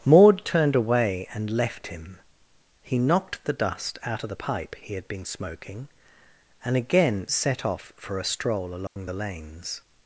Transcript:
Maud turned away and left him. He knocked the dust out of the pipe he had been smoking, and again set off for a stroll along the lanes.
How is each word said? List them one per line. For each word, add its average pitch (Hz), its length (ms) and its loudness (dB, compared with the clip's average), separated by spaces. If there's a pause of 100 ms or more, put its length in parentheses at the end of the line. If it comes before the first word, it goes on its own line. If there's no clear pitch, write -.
Maud 185 400 10
turned 147 320 2
away 110 580 2
and 107 160 -4
left 113 380 -4
him. 90 320 -12 (640)
He - 160 -2
knocked 147 480 0
the 147 80 -2
dust - 500 -6
out 113 200 -6
of 110 60 -8
the 101 60 -6
pipe - 460 -6
he - 140 -10
had 92 140 -8
been 95 180 -10
smoking, 95 640 -10 (760)
and 123 120 0
again 123 520 2
set - 380 -4
off 95 300 -4
for - 220 -8
a 92 60 -6
stroll 95 500 -4
along 95 340 -8
the 92 80 -6
lanes. 87 680 -10 (240)